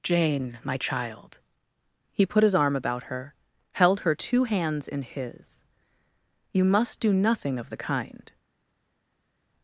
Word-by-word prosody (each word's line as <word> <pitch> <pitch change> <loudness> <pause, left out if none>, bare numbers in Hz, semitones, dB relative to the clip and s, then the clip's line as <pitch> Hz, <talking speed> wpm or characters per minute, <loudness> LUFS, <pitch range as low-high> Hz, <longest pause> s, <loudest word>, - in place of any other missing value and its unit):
"Jane, 145 -8 +1
my - - -2
child," - - -5 0.7
he 200 - +3
put 215 +3 +2
his 210 -3 +5
arm 145 -5 +3
about 125 -2 -3
her, 130 +3 -9 0.4
held 185 +2 +5
her 160 -5 +1
two 250 - +2
hands 165 - -1
in 140 - -5
his, 130 -1 -11 0.9
"you 185 - +3
must 205 +5 +2
do 215 -3 +3
nothing 190 - +1
of 115 - -10
the - - -9
kind. - - -5
165 Hz, 135 wpm, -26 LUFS, 140-200 Hz, 0.9 s, his